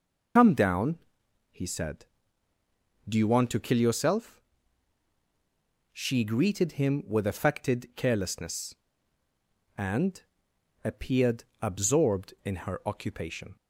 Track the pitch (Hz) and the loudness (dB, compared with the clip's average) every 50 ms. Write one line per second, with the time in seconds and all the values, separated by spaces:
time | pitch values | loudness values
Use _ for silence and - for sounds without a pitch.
0 | _ _ _ _ _ _ _ 233 240 220 143 113 104 95 90 90 110 147 170 - | _ _ _ _ _ _ _ 8 8 8 8 6 4 2 4 0 0 -2 -4 -6
1 | _ _ _ _ _ _ _ _ _ _ _ - 95 - - - 85 76 78 _ | _ _ _ _ _ _ _ _ _ _ _ -10 -8 -8 -6 -6 -6 -6 -8 _
2 | - _ _ _ _ _ _ _ _ _ _ _ _ _ _ _ _ _ _ _ | -18 _ _ _ _ _ _ _ _ _ _ _ _ _ _ _ _ _ _ _
3 | _ 104 110 110 110 104 117 123 123 117 - 104 - - 131 117 117 117 117 - | _ -2 2 2 4 4 4 2 2 2 -2 -6 -2 0 0 2 2 2 0 2
4 | - 151 196 220 - - - _ _ _ _ _ _ _ _ _ _ _ _ _ | 0 0 0 0 -4 -10 -20 _ _ _ _ _ _ _ _ _ _ _ _ _
5 | _ _ _ _ _ _ _ _ _ _ _ _ _ _ _ _ _ _ _ - | _ _ _ _ _ _ _ _ _ _ _ _ _ _ _ _ _ _ _ -10
6 | - - 139 123 113 107 113 117 165 208 202 - 180 156 - - 139 139 139 143 | -6 -2 0 0 0 0 0 2 2 0 2 0 -2 -2 0 -2 0 0 0 -2
7 | - 92 104 110 95 104 - - - 151 - - - - 123 120 120 - _ - | -4 -2 -2 0 0 0 -4 0 0 0 0 0 -2 -2 -2 -2 -4 -12 _ -4
8 | - 127 117 104 92 - - - 85 82 - - - - - _ _ _ _ _ | 0 0 0 0 -2 -6 -6 -10 -10 -10 -10 -10 -12 -14 -16 _ _ _ _ _
9 | _ _ _ _ _ _ _ _ _ _ _ _ _ _ _ - 101 95 98 127 | _ _ _ _ _ _ _ _ _ _ _ _ _ _ _ -6 -4 -4 -2 -2
10 | 180 196 - - _ _ _ _ _ _ _ _ _ _ _ _ - 110 - _ | -2 -2 -4 -8 _ _ _ _ _ _ _ _ _ _ _ _ -8 -8 -8 _
11 | - - 131 127 127 123 117 113 - _ _ _ - 107 92 101 98 - 135 160 | -6 -2 0 2 2 2 0 -2 -10 _ _ _ -6 -6 -4 -4 -2 0 2 4
12 | 160 117 98 95 92 - - _ _ 107 95 87 - 101 90 - _ - 104 _ | 4 4 2 0 -4 -12 -20 _ _ -8 -8 -6 -6 -8 -8 -6 _ -8 -8 _
13 | - 107 - - 92 80 - - - - 92 _ _ | -10 -10 -8 -8 -10 -10 -10 -12 -14 -16 -20 _ _